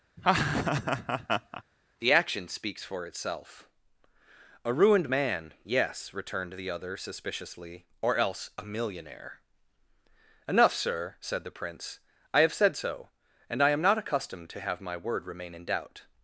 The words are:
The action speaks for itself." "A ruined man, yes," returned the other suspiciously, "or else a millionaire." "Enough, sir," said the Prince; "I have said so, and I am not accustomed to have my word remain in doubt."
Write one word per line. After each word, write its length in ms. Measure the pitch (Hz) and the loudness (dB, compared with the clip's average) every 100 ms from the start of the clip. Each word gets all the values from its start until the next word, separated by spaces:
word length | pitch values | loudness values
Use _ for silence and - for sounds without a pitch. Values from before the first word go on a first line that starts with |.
| _ - 180 185 147 - - 135 - 120 - 127 - 107 _ - _ _ _ _ | _ 0 4 4 2 2 2 0 0 -2 -2 -4 0 0 _ -16 _ _ _ _
The 140 | 117 | 6
action 340 | 151 170 104 87 | 6 4 -6 -6
speaks 380 | - 107 - | -6 -6 -8
for 220 | - 95 87 | -8 -6 -6
itself." 640 | - 101 82 - - - _ _ _ _ _ _ - - - 117 | -6 -4 -4 -8 -20 -20 _ _ _ _ _ _ -20 -20 -6 -2
"A 60 | |
ruined 360 | 131 208 202 139 | 6 8 8 4
man, 480 | 135 135 87 80 - | 0 2 -2 -6 -16
yes," 500 | 95 127 92 - - | 0 2 2 -4 -8
returned 420 | 95 - 98 90 | -8 -6 -6 -6
the 140 | 92 92 | -6 -6
other 280 | 87 90 95 | -4 -6 -8
suspiciously, 880 | - 92 101 - 90 - 85 87 _ _ | -8 -8 -6 -6 -10 -10 -12 -12 _ _
"or 140 | 117 120 | 0 2
else 340 | 107 92 - - | 0 -2 -10 -10
a 60 | |
millionaire." 800 | 104 110 113 90 78 62 - - _ _ _ _ _ _ _ _ _ _ - | -6 -4 -4 -4 -12 -14 -14 -16 _ _ _ _ _ _ _ _ _ _ 0
"Enough, 240 | 190 220 | 6 6
sir," 440 | - 110 85 87 - | 4 -2 -2 -6 -8
said 240 | - 95 | -4 -4
the 60 | 85 | -4
Prince; 480 | - 87 85 - - _ _ _ | -8 -8 -8 -14 -16 _ _ _
"I 80 | 143 | 4
have 140 | 160 | 4
said 240 | - 202 147 | 4 2 4
so, 340 | 92 73 - _ _ _ _ | -6 -6 -12 _ _ _ _
and 120 | 123 | 2
I 100 | 143 | 4
am 120 | 147 | 4
not 160 | 180 214 | 4 2
accustomed 520 | - 143 - 90 82 | 0 -2 -2 -10 -10
to 100 | 104 | -8
have 200 | 98 90 | -6 -4
my 160 | 95 87 | -4 -4
word 300 | 104 107 90 | -2 -4 -4
remain 260 | 87 87 | -10 -10
in 120 | 85 | -10
doubt." 380 | 87 92 73 - - _ | -4 -4 -4 -18 -20 _